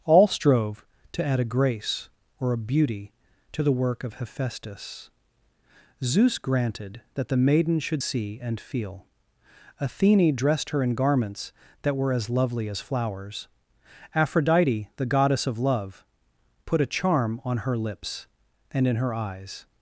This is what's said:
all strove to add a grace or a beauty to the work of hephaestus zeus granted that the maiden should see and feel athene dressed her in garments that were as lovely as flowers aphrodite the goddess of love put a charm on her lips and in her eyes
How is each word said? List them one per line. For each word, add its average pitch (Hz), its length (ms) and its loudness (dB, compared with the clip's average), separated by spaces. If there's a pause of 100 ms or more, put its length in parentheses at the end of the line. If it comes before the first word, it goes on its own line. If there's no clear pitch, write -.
all 170 220 8
strove 117 580 2 (280)
to 170 120 -4
add 135 160 0
a 123 60 0
grace 120 640 -2 (300)
or 127 140 0
a 117 40 -2
beauty 113 560 -2 (380)
to - 100 -4
the 147 100 4
work 127 320 0
of 117 120 -8
hephaestus - 960 -10 (920)
zeus 180 360 2
granted 117 640 -4 (120)
that 131 140 -4
the 131 100 0
maiden 156 420 2
should 147 240 -4
see 107 400 -6
and 117 200 -6
feel 98 460 -8 (760)
athene 180 560 4
dressed 143 340 0
her 139 140 0
in 123 100 0
garments 127 580 0 (300)
that 143 140 -2
were 135 160 0
as 117 180 -2
lovely 120 380 0
as 104 120 -6
flowers 107 680 -6 (680)
aphrodite 156 760 2 (100)
the 135 80 -2
goddess 139 420 2
of 113 100 -4
love 113 460 -2 (600)
put 160 160 0
a 135 60 2
charm 123 580 0
on 123 140 -2
her 123 180 -2
lips - 520 -8 (420)
and 131 160 2
in 123 100 2
her 123 160 0
eyes 98 540 -8 (160)